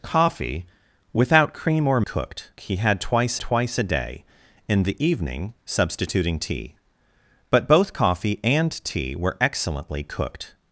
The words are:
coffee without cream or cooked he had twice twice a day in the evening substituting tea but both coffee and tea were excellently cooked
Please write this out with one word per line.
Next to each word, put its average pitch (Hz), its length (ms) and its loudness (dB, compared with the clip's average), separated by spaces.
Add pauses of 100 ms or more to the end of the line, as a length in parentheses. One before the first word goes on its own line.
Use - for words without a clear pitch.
coffee 90 640 0 (480)
without 139 400 4
cream 156 340 0
or 131 140 2
cooked - 600 -6
he - 160 -4
had 104 260 2
twice 120 400 0
twice 120 380 0
a 120 60 0
day 65 400 -4 (440)
in 101 160 4
the 95 200 0
evening 92 500 -2 (120)
substituting 87 760 0
tea 60 360 -8 (760)
but - 180 2
both 175 260 4
coffee 104 500 0
and 156 400 0
tea 67 320 -4
were 87 240 -2
excellently 76 640 -4
cooked - 500 -6 (180)